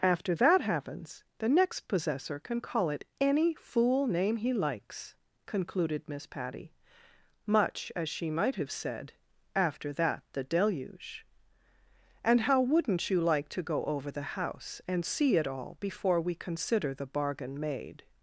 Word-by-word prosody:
After 180 -1 +3
that 355 - +7
happens - - -4
the 220 - 0
next 365 +7 +4
possessor 150 -5 -2
can 235 +11 -4
call 185 -7 0
it 150 - -4 0.2
any 300 +4 +4
fool 255 +1 +2
name 195 +3 +2
he 245 +4 0
likes," 150 - -4 0.3
concluded 170 -5 -2
Miss 145 0 -7
Patty, - - -8 0.7
much 210 -1 +2
as 165 -3 -1
she 165 0 -3
might 170 +12 +1
have - - -4
said, - - -6 0.4
"After 150 -5 +1
that, 165 +2 0
the 135 -2 -4
deluge." 170 -1 -1 1.0
"And 235 0 +5
how, 265 +2 +5
wouldn't 255 - +2
you 180 -2 +4
like 155 -3 +2
to 180 - -4
go 160 -2 -1
over 145 -1 -3
the 145 +6 -6
house 180 - -5
and 180 -2 -1
see 275 - +3
it 155 -4 +2
all 135 -2 -7
before 190 -3 +1
we 175 0 -2
consider 165 -3 -1
the 140 0 -7
bargain 140 -1 -3
made?" 150 -3 -6
175 Hz, 155 wpm, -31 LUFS, 150-220 Hz, 1.0 s, that